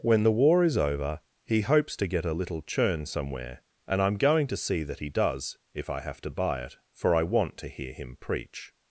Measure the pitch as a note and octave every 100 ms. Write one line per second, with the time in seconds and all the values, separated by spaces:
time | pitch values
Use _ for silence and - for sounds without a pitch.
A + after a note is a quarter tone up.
0 | A#2+ A2 A2 A2 C#3+ F3 F3 A#2+ D2 C#2+
1 | C#2+ D2+ _ _ - A2 G#2 D3+ D3+ -
2 | F#2 F2 E2+ D#2+ F2 D#2+ - - A2+ E2
3 | D2 D#2+ C#2 C2 B1 B1+ _ _ - F#2+
4 | G2 G2+ C3+ D#3+ C#3 F#2+ - F2 D2 C#2+
5 | D2 A2 G2 C2+ - - _ D2+ D2 C2+
6 | C#2+ C2+ - - F#2 C2 B1+ - _ -
7 | F#2+ E2 E2+ A2+ F2 - C#2 - C2 C2+
8 | C2 B1+ - D2 A1+ - - _ _